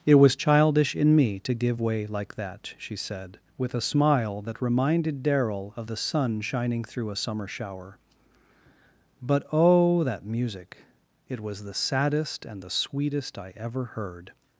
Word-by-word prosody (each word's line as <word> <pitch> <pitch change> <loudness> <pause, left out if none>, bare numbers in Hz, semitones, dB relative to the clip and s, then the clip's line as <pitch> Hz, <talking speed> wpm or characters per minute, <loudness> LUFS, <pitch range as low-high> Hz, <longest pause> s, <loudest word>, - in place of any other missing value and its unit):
"It 150 -2 +8
was 140 -2 +9
childish 150 0 +4
in 150 +1 +5
me 120 -10 +4
to 125 - -1
give 120 0 -1
way 110 -2 -1
like 105 -1 -7
that," 100 -1 -9
she 110 - -9
said, 95 -1 -8 0.2
with 125 -1 -3
a 120 - -2
smile 135 -8 +2
that 115 +3 -9
reminded 140 +4 +1
Darrell 110 -9 -1
of 115 -1 -9
the 115 -1 -7
sun 125 -6 -1
shining 120 0 -2
through 115 -1 -6
a 100 - -7
summer 110 0 -4
shower; 95 0 -10 1.3
"but 140 +3 +1
oh, 175 +1 +6
that 125 -8 -3
music! 110 -4 -6 0.4
It 125 -4 -7
was 105 -1 -8
the 100 -1 -11
saddest 145 +6 0
and 105 -4 -11
the 90 -1 -14
sweetest 145 +6 -2
I 95 -1 -11
ever 120 +3 -6
heard! 90 -6 -10
120 Hz, 165 wpm, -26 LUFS, 105-145 Hz, 1.3 s, was